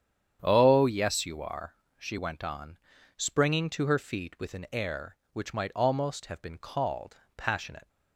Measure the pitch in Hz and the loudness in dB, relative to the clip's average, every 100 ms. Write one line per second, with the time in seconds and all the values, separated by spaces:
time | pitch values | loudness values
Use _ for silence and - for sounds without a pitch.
0 | _ _ _ _ 92 107 127 135 135 104 | _ _ _ _ 4 8 10 8 4 2
1 | 104 - 90 78 71 73 - _ _ _ | 0 0 -6 -8 -8 -8 -12 _ _ _
2 | - 101 87 80 85 71 76 85 _ - | -8 -6 -6 -6 -8 -8 -12 -18 _ -20
3 | _ - - - 147 156 165 - 143 147 | _ -6 -2 2 4 2 -2 -2 0 0
4 | - 101 87 - 95 92 90 117 95 71 | 0 -6 -6 -10 -10 -8 -8 -4 -4 -6
5 | 80 _ _ 110 - 110 98 104 127 135 | -8 _ _ -8 -6 -4 -4 2 2 2
6 | 139 - - 95 87 85 - - 123 62 | -2 -6 -10 -10 -10 -12 -8 -2 -2 -4
7 | 52 - _ - - 107 - - - _ | -10 -18 _ -8 -4 -4 -8 -16 -20 _
8 | _ | _